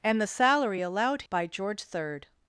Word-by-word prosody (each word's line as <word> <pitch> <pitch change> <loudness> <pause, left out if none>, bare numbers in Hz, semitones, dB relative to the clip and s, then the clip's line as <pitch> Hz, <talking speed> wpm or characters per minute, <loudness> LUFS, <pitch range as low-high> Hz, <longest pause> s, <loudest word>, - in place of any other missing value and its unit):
And 220 +1 +3
the 210 - +2
salary 255 -3 +3
allowed 215 +10 -1
by 175 -2 0
George 195 +5 -6
Third. 150 -5 -7
205 Hz, 170 wpm, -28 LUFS, 175-230 Hz, -, And